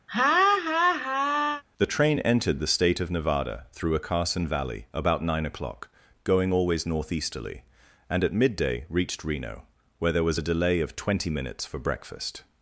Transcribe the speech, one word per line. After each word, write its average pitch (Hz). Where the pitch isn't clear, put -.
The 202
train 147
entered 98
the 76
State 87
of 87
Nevada 71
through 80
a 76
Carson 85
Valley 65
about 80
nine 80
o'clock, -
going 92
always 87
northeasterly; 76
and 90
at 85
midday 82
reached 85
Reno, 64
where 82
there 82
was 82
a 82
delay 85
of 76
twenty 95
minutes 65
for -
breakfast. -